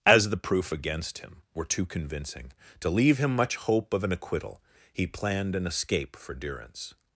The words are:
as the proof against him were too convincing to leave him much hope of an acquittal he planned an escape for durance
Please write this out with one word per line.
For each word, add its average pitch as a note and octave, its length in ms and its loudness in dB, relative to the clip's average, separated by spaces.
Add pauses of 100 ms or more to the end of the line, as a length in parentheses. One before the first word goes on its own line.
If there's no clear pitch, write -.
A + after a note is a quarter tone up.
as G#2+ 240 8
the G2+ 80 0
proof F#2 360 0
against D#2 460 -6
him - 240 -18 (120)
were E2 120 -6
too - 180 -2
convincing D2 680 -8 (280)
to E2 100 0
leave B2+ 280 6
him C3+ 180 2
much B2 220 0
hope A2 400 2
of F#2+ 80 0
an F#2+ 80 0
acquittal D#2+ 500 -6 (320)
he F#2 140 -2
planned G2 480 -2
an F#2 100 -2
escape D#2+ 500 -4
for - 200 -12
durance B1+ 580 -12 (220)